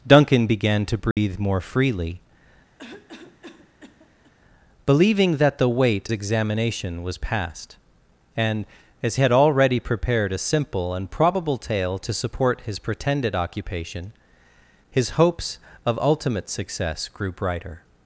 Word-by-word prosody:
Duncan 140 -5 +8
began 105 -2 +1
to 115 - -1
breathe 105 -2 -2
more 100 -2 0
freely, 90 -7 -1 2.6
believing 180 +3 +5
that 140 -1 +3
the 125 -1 +3
weight 120 -5 +1
examination 105 -4 -2
was 90 +1 -6
past; - - -6 0.6
and, 110 -2 -1 0.4
as 115 -1 -1
had 135 -1 +4
already 135 -1 +5
prepared 115 -3 -1
a - - -2
simple 95 - -1
and 95 0 -6
probable 165 - +1
tale 95 -5 -3
to 115 - -6
support 125 +3 -1
his 105 -5 -6
pretended 120 +1 -2
occupation, 90 0 -6 0.8
his 125 -4 0
hopes 165 - +2 0.3
of 120 -1 +1
ultimate 140 - 0
success - - -5
grew 95 -2 -7
brighter. 90 -2 -6
110 Hz, 115 wpm, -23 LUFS, 95-135 Hz, 2.6 s, Duncan